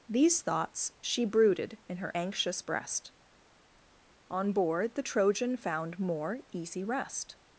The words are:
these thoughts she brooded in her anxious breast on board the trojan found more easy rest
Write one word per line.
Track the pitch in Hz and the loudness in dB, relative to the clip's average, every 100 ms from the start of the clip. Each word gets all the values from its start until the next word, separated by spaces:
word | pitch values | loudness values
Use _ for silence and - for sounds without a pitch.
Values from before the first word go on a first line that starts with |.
| - | -2
these | 226 320 - | 4 6 4
thoughts | - 160 160 - - - | 0 -2 -2 -4 -8 -6
she | - - | -4 0
brooded | 226 220 220 180 - - - | 2 6 6 6 -2 -8 -10
in | 180 | -8
her | 190 | -4
anxious | 175 180 202 180 180 | -4 -4 -2 -4 -4
breast | - 156 - - - - - - _ _ _ - - - _ - _ | -4 -4 -4 -8 -8 -20 -20 -20 _ _ _ -20 -20 -20 _ -20 _
on | 180 202 | -2 2
board | 202 170 165 226 | 2 2 2 -2
the | - | -2
trojan | 262 226 196 202 247 | -2 4 4 4 -2
found | 254 180 160 165 170 | -2 -2 -4 -4 -4
more | 190 160 156 247 - | -2 -2 -4 -6 -8
easy | 180 165 180 | -8 -8 -6
rest | 196 262 - - - - _ | -4 -4 -6 -10 -12 -16 _